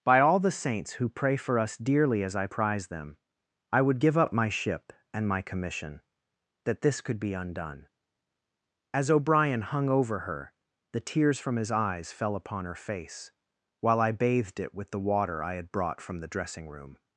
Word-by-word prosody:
"By 130 Hz, +1 st, +9 dB
all 155 Hz, +8 st, +7 dB
the 195 Hz, 0 st, +3 dB
saints 120 Hz, -, -4 dB
who 125 Hz, -, -1 dB
pray 135 Hz, +4 st, +1 dB
for 125 Hz, -3 st, 0 dB
us 110 Hz, -1 st, -2 dB
dearly 135 Hz, -3 st, +3 dB
as 95 Hz, +1 st, -5 dB
I 95 Hz, -1 st, -1 dB
prize 105 Hz, -2 st, -1 dB
them, 75 Hz, -4 st, -11 dB, 0.6 s
I 130 Hz, -, +7 dB
would 135 Hz, -1 st, +3 dB
give 155 Hz, +4 st, +5 dB
up 165 Hz, -2 st, +5 dB
my 115 Hz, 0 st, +2 dB
ship 100 Hz, -, -3 dB, 0.2 s
and 110 Hz, 0 st, -2 dB
my 95 Hz, -1 st, 0 dB
commission, 90 Hz, -6 st, -7 dB, 0.6 s
that -, -, -1 dB
this 145 Hz, -3 st, +2 dB
could 125 Hz, -5 st, -4 dB
be 105 Hz, -2 st, -3 dB
undone." 85 Hz, -6 st, -8 dB, 1.1 s
As 140 Hz, +1 st, +1 dB
O'Brien 150 Hz, -4 st, +5 dB
hung 140 Hz, +4 st, -1 dB
over 130 Hz, -6 st, +2 dB
her, 90 Hz, -, -8 dB, 0.4 s
the 115 Hz, -, -2 dB
tears 145 Hz, +2 st, +2 dB
from 130 Hz, -3 st, -3 dB
his 115 Hz, 0 st, -2 dB
eyes 100 Hz, -7 st, -1 dB
fell 105 Hz, -2 st, -3 dB
upon 95 Hz, 0 st, -7 dB
her 90 Hz, 0 st, -8 dB
face, -, -, -9 dB, 0.5 s
while 115 Hz, 0 st, +4 dB
I 110 Hz, -1 st, +4 dB
bathed 120 Hz, -3 st, +1 dB
it 95 Hz, -, -6 dB
with 100 Hz, +1 st, -10 dB
the 105 Hz, -, -4 dB
water 100 Hz, -5 st, 0 dB
I 90 Hz, -, -4 dB
had 90 Hz, 0 st, -10 dB
brought -, -, -2 dB
from 90 Hz, -3 st, -9 dB
the 80 Hz, -, -9 dB
dressing 80 Hz, 0 st, -7 dB
room. 70 Hz, -2 st, -16 dB
110 Hz, 190 wpm, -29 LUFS, 95-130 Hz, 1.1 s, By